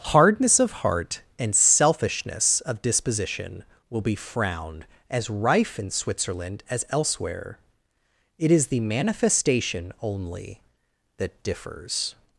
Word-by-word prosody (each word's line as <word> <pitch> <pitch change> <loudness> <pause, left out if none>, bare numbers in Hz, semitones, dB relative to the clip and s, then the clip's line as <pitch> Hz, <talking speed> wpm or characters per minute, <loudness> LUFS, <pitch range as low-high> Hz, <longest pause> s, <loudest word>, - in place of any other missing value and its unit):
Hardness 215 +11 +6
of 255 -4 +2
heart 85 -1 -4 0.2
and 105 -3 -2
selfishness - - +5
of 105 - -8
disposition 120 -2 -2 0.3
will 110 -2 -5
be 110 -1 -2
frowned 80 -9 -6 0.2
as 120 -2 -4
rife 120 - +1
in 100 -4 -8
Switzerland 95 +2 -5
as 125 -1 -3
elsewhere; 155 - -4 0.8
it 160 -2 0
is 165 -6 +5
the 130 -3 -2
manifestation 120 - 0
only 95 - -9 0.6
that - - -8
differs. - - -5
115 Hz, 110 wpm, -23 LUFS, 95-155 Hz, 0.8 s, Hardness